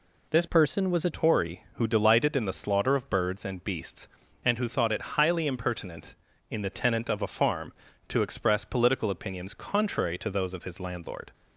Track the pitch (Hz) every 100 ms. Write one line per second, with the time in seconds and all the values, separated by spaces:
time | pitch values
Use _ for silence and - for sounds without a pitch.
0 | _ _ _ 165 170 165 151 - 190 175
1 | - - 165 135 82 82 - - 113 110
2 | 107 117 - 135 104 - - 101 110 139
3 | - 95 90 95 101 95 104 85 - -
4 | - _ - _ 123 113 120 - 117 110
5 | - - 156 175 151 127 127 113 95 82
6 | - - _ _ _ 107 101 - 123 117
7 | 117 104 101 - 131 87 80 - - _
8 | _ 123 104 - 113 104 - 127 120 131
9 | 107 95 101 92 95 - - 208 214 -
10 | 90 87 104 98 95 90 92 85 90 90
11 | 80 50 - _ _